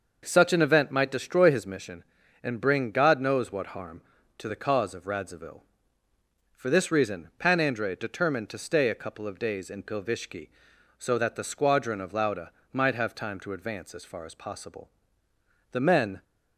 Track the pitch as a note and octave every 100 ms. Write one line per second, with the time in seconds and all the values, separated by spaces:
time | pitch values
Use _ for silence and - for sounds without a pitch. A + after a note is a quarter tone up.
0 | _ _ - F3+ E3+ F3 D3 D#3 C3+ C3+
1 | C3+ C3 - F3+ F3+ C3 G2 F#2 - F2
2 | _ _ _ _ B2 A#2 B2+ C#3+ A#2+ A2+
3 | D3+ C#3+ C3+ C3+ A2 G2 F2+ G2 F2 E2
4 | _ _ _ - A2+ G#2 C#3+ C3+ G2+ F#2
5 | F2+ G2+ F2+ E2+ D#2 - _ _ _ _
6 | _ _ _ _ _ _ B2+ E3+ - D#3+
7 | A2+ F#2 D#2+ _ F3 F3+ D3+ A2 G#2 F2+
8 | A2+ - E3+ B2+ G#2 G#2+ - D#3 B2 G2+
9 | - - G#2 F#2 A#2 G2 F2 G2 - G#2+
10 | F#2+ A#2 - F2+ D2+ _ _ _ _ _
11 | - A#2+ A2+ - G2+ - C#3+ C#3 A#2 G#2
12 | F#2 G#2+ G#2+ F#2+ E2 _ _ C3 C3 A#2
13 | A2+ - A2 F#2+ G2+ F#2+ A2+ G2+ - F2
14 | - F2+ E2 - G#2+ F#2+ - - - _
15 | _ _ _ _ _ _ _ B2+ D3 E3+
16 | A2 F#2+ _ _ _